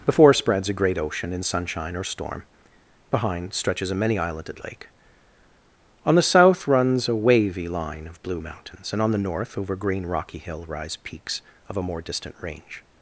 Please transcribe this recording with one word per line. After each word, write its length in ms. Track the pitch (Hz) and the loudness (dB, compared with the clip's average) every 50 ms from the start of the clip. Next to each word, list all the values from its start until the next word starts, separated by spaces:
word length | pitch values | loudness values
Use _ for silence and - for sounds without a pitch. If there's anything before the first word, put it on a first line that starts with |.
| - | 0
Before 280 | - - - 156 143 127 | 2 8 10 10 10 10
spreads 340 | - - - 101 95 98 | 6 2 0 0 0 0
a 60 | 101 98 | -2 -2
great 240 | 92 98 92 92 | 0 0 0 2
ocean 340 | 85 78 76 - - - 87 | 0 -4 -4 -4 -6 -6 -6
in 120 | 90 90 92 | -6 -4 -4
sunshine 520 | - - 87 87 82 - 87 80 85 90 | -4 -4 -4 -4 -4 -6 -6 -6 -6 -6
or 80 | 87 90 | -6 -6
storm; 400 | - - - 76 73 - - - _ _ _ _ _ _ - _ _ _ _ _ _ | -8 -8 -8 -8 -8 -8 -10 -12 _ _ _ _ _ _ -20 _ _ _ _ _ _
behind 420 | - - - 104 90 87 87 90 - | -2 0 0 -2 -2 -4 -6 -6 -8
stretches 380 | - - 101 92 - 95 90 | -4 -2 -2 -2 -2 -4 -4
a 40 | 95 | -2
many 220 | 95 107 113 113 | 0 0 0 0
islanded 460 | 95 85 85 80 80 80 - 76 - - | 0 -2 -4 -6 -8 -10 -10 -12 -12 -12
lake. 260 | - - _ - - _ _ _ - _ _ _ _ _ _ _ _ _ _ _ _ _ _ _ _ _ _ _ | -14 -14 _ -20 -20 _ _ _ -20 _ _ _ _ _ _ _ _ _ _ _ _ _ _ _ _ _ _ _
On 100 | - 156 | 4 4
the 60 | 175 | 4
south 460 | 160 - - 185 180 190 185 - - | 4 6 6 8 8 8 6 4 0
runs 400 | 143 139 127 127 131 131 127 120 | 2 2 4 4 2 2 0 0
a 80 | - 117 | -2 -2
wavy 520 | 110 107 123 123 113 104 98 85 87 85 | 2 4 6 6 6 4 2 -2 -4 -6
line 400 | 85 87 85 80 78 78 78 80 | -4 -4 -4 -4 -6 -8 -10 -12
of 140 | 82 82 - - | -14 -16 -12 -8
blue 180 | 90 90 82 | -6 -6 -6
mountains; 520 | 80 80 - - _ - - - 95 - | -6 -10 -14 -16 _ -20 -18 -14 -10 -6
and 100 | - 104 | -2 0
on 100 | 110 110 | 0 0
the 60 | 110 104 | 0 0
north, 400 | 98 95 82 85 117 - - - | -2 -2 -4 -4 -6 -6 -6 -8
over 180 | 98 92 95 | -4 -4 -6
green 300 | 92 101 98 95 98 90 | -4 -2 -2 -2 -2 -4
rocky 320 | 85 87 78 - - - 85 | -4 -4 -4 -4 -6 -14 -12
hill 260 | - 90 80 78 85 | -10 -10 -10 -10 -10
rise 300 | 80 78 76 78 78 - | -10 -10 -10 -8 -10 -10
peaks 460 | - _ - - 82 _ - - - _ - _ _ _ - | -12 _ -16 -16 -12 _ -10 -10 -10 _ -16 _ _ _ -6
of 80 | 95 | -6
a 60 | 98 | -4
more 180 | 90 90 85 82 | -4 -4 -6 -6
distant 360 | 80 - 78 - - 78 - - | -8 -8 -10 -8 -10 -12 -14 -10
range. 440 | - 85 76 76 - - - - _ _ _ _ | -10 -10 -10 -12 -16 -18 -20 -20 _ _ _ _